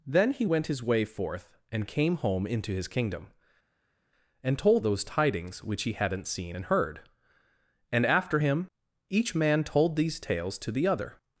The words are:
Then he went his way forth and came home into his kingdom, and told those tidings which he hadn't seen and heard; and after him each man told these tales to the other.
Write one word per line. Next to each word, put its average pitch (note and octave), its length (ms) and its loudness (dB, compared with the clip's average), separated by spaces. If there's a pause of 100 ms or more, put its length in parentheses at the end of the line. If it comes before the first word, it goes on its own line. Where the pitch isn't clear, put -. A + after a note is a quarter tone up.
Then F3+ 260 4
he B3+ 140 0
went D#3+ 240 2
his C3 160 -2
way A2+ 220 4
forth F2+ 500 -6 (160)
and G#2+ 160 -2
came D#3+ 300 0
home G2 300 0
into A2 260 -2
his F#2 140 -4
kingdom, F#2+ 440 -4 (1120)
and C3+ 140 0
told G#3+ 260 4
those G#2 200 2
tidings G2 600 -2
which G#2 200 -4
he A2+ 100 -2
hadn't F#2+ 340 -2
seen F2 300 -6
and F#2 100 -8
heard; E2 360 -2 (920)
and A#2+ 140 2
after D#3 340 2
him D3+ 320 2 (400)
each G#3+ 260 0
man D#3 300 2
told D#3 320 2
these D#3 240 0
tales F2+ 380 -4
to - 120 -6
the C3+ 160 0
other. D#3 300 -2 (240)